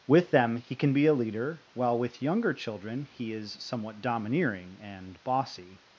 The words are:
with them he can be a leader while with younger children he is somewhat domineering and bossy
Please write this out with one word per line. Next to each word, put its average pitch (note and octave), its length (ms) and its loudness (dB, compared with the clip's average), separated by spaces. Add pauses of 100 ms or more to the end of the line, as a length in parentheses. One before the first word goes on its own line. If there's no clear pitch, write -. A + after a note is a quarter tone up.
with E3+ 240 6
them A#2 260 4
he A#2+ 180 -8
can C#3 180 2
be C#3+ 120 4
a D#3 80 6
leader A#2+ 500 -2 (100)
while A#2+ 240 2
with A#2+ 240 -4
younger F3+ 320 0
children A2+ 580 -8
he A2+ 200 -6
is G#2+ 280 -8
somewhat G#2+ 420 -8
domineering A2 800 -2
and F#2+ 440 -14
bossy B2+ 560 -4 (180)